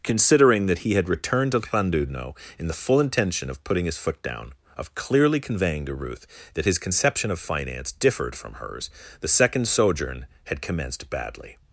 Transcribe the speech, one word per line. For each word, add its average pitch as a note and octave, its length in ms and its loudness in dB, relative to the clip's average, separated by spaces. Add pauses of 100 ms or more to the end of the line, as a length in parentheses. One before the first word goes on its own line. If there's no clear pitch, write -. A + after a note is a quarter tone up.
Considering A#2+ 600 6
that F#2 140 2
he G#2+ 160 0
had F#2 120 4
returned B2+ 440 0
to B2 80 2
Llandudno D2 760 -2 (220)
in E2 100 -6
the D#2+ 60 -2
full C3 260 2
intention G#2+ 500 0
of C2 140 -10
putting F2+ 220 0
his D#2+ 140 -4
foot - 240 -4
down, A#1 300 -8 (220)
of - 200 -12
clearly D3 440 2
conveying F2+ 460 -2
to C#2 80 -6
Ruth C2 320 -10 (300)
that D#2 100 -2
his F#2 140 2
conception G#2+ 540 0
of E2+ 80 -4
finance C2 520 -6
differed C#2 440 0
from G#1 200 -14
hers, G#1+ 340 -12 (300)
the G2+ 80 -6
second B2 400 2
sojourn C#2+ 580 0 (200)
had - 160 -6
commenced D#2 480 -6
badly. - 500 -10 (140)